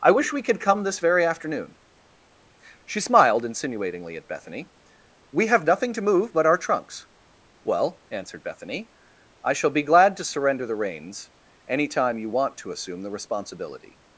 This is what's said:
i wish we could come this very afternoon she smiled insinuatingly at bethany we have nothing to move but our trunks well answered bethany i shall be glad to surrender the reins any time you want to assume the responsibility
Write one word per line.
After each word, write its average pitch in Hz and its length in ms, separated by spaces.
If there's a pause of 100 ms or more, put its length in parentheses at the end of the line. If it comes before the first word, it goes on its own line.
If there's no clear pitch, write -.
i 160 80
wish 269 220
we 285 80
could 220 180
come 202 220
this 196 160
very 175 260
afternoon 156 540 (1080)
she - 140
smiled 127 460
insinuatingly 98 720
at 78 120
bethany 82 460 (580)
we 180 140
have 214 220
nothing 208 260
to 220 80
move 202 320
but 160 140
our 165 100
trunks - 520 (560)
well 117 440
answered 95 340
bethany 131 480 (520)
i 131 100
shall 147 160
be 147 140
glad 175 340
to 170 80
surrender 139 400
the 110 100
reins 95 540 (380)
any 143 200
time 127 300
you 110 140
want 127 260
to 95 140
assume 90 320
the 101 80
responsibility 95 880 (180)